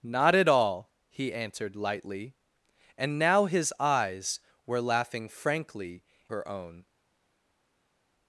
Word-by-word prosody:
"Not 130 +8 +4
at 190 0 +6
all," - - +3 0.2
he 135 -2 -5
answered 105 -3 -7
lightly, 100 +2 -7 0.6
and 145 +3 -2
now 185 +6 +6
his 180 -5 +1
eyes 95 -10 0 0.3
were 120 0 -2
laughing 120 -1 -2
frankly 105 - -5 0.2
her - - -8
own. 90 -3 -12
120 Hz, 110 wpm, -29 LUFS, 100-145 Hz, 0.6 s, at